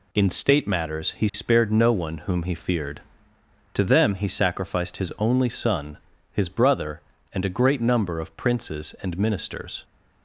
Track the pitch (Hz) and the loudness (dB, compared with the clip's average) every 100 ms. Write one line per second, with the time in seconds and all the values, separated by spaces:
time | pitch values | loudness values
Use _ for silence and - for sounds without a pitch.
0 | _ - 101 - - 147 - 90 80 78 | _ 2 2 4 4 2 2 -2 -2 -4
1 | - - 107 - - 117 110 110 117 107 | -6 -2 -2 -2 2 2 4 4 4 2
2 | 80 80 - 90 85 85 - 85 71 73 | -2 -4 -2 -2 -2 -4 -2 -2 -2 -10
3 | - _ _ _ _ _ _ - 95 143 | -16 _ _ _ _ _ _ -2 4 4
4 | 131 92 98 - 92 87 92 90 90 - | 4 0 -4 0 0 0 -4 -4 -4 -4
5 | 87 - 110 127 123 - 117 90 73 76 | -6 0 0 2 0 0 0 -2 -4 -14
6 | _ _ _ - 90 - 127 113 76 76 | _ _ _ -4 -2 2 2 2 -4 -8
7 | _ _ _ 98 95 95 127 139 117 123 | _ _ _ -4 -2 2 2 2 2 2
8 | 90 82 80 - 123 120 - 76 78 - | 0 -4 -6 -2 -2 0 -4 -6 -6 -6
9 | 92 85 107 98 - 80 - - - _ | -4 0 0 0 -4 -8 -10 -14 -18 _
10 | _ _ | _ _